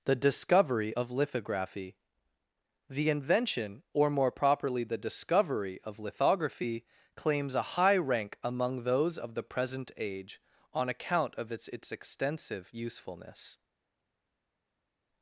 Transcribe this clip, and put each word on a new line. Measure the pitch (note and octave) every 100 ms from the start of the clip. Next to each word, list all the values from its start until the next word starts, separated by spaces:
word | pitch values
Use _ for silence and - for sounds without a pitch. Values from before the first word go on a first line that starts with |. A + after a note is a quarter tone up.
THE | -
DISCOVERY | C3 C#3 - - F3+ D#3 A#2 G#2+
OF | A#2 B2
LITHOGRAPHY. | B2 C#3+ B2 G#2 G2 F#2+ G2+ F#2 _ _ _ _ _ _ _ _ _ _
The | C3+ D3+
invention, | D3 C#3 G3+ B3 - G#2+ G#2 _
or | D3 D3
more | C#3+ C3
properly | - C#3 D3 C#3 B2
the | A2+ A2+
discovery, | A2 - - F3 F3 A#2+ G2 F#2
of | A2 G#2+
lithography, | G#2 - C#3 F#3+ D3+ - A#2+ A#2 _ _ _ -
claims | D#3 D3 C#3+ B2+
a | A2
high | - F#3 G3+
rank | C#3 A#2 G#2 -
among | B2 B2 B2 C3
those | A#2+ C3 E3 D#3+
of | A#2 A2+
the |
present | A2 - B2+ C3 B2+ -
age, | G#2+ F#2+ F#2+ - _ _ _
on | D3+ B2+
account | A#2+ - F3+ D3 -
of | A2+
its | A#2 -
its | B2 -
extensive | A#2 - - C#3 D#3+ - G2 F2+
usefulness. | A#2 A#2 - - F2+ F#2 - - - _ _ _ _ _ _ _ _ _ _ _ _ _ _ _ _